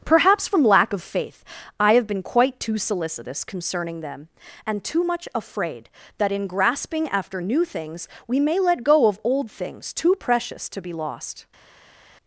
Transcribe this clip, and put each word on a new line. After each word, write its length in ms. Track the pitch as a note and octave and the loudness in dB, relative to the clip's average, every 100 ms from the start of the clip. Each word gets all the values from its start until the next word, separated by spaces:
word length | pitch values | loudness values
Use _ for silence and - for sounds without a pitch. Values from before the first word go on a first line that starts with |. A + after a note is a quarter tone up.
Perhaps 420 | - D#4+ F#4 G4+ - | 4 4 6 2 2
from 160 | E4+ | 2
lack 300 | B3 F#3+ G3 | 6 6 4
of 100 | F#3+ | -4
faith, 400 | - F#3 D#3 _ - - - _ | -4 -6 -6 _ -20 -20 -20 _
I 140 | G#3 | 4
have 140 | A#3 G#3 | 4 2
been 160 | G3+ | -6
quite 360 | - A#3+ C4 - | 0 2 2 0
too 180 | - G#3+ | -4 -4
solicitous 680 | - F#3+ E3 - - C#3+ | -2 -4 -4 -6 -8 -8
concerning 580 | - F#3 - F3+ E3+ E3 | -8 -8 -4 -4 -4 -6
them, 280 | D#3 C#3 D#3+ _ - - - | -8 -10 -14 _ -20 -10 -6
and 180 | G#3 | -4
too 200 | - E4 | -2 0
much 240 | F4 F4 - | 0 -2 -4
afraid 560 | - - - E3+ A#2+ - - - _ | -8 -6 -4 -4 -6 -16 -20 -20 _
that 140 | G3+ | 0
in 140 | G3 G3 | 0 -2
grasping 640 | F#3 G3 C#4 - D#4 D#4 | 2 2 2 -4 -4 0
after 340 | G3 E3+ F#3 | -2 -4 -6
new 220 | F3+ C#4 | 0 0
things 420 | F4 F3 D#3 E3 - - - | 0 -4 -8 -10 -14 -18 -4
we 120 | C4 | 0
may 220 | D4 F4+ | 2 2
let 240 | F4+ D#4 | 2 2
go 220 | A#3+ D4+ A3+ | 4 6 6
of 120 | F#3+ | 2
old 260 | A#3+ C4+ A#3 | 0 0 -2
things 420 | - E3+ B2+ - | -6 -8 -8 -12
too 220 | - E4+ G4 | 0 2 2
precious 520 | - A#3+ - - - | 2 0 0 -10 -8
to 120 | G#3 | -8
be 100 | F3 | -8
lost. 540 | E3 D#3 B2+ - - - _ - - - _ - _ | -6 -6 -6 -12 -16 -20 _ -20 -20 -20 _ -20 _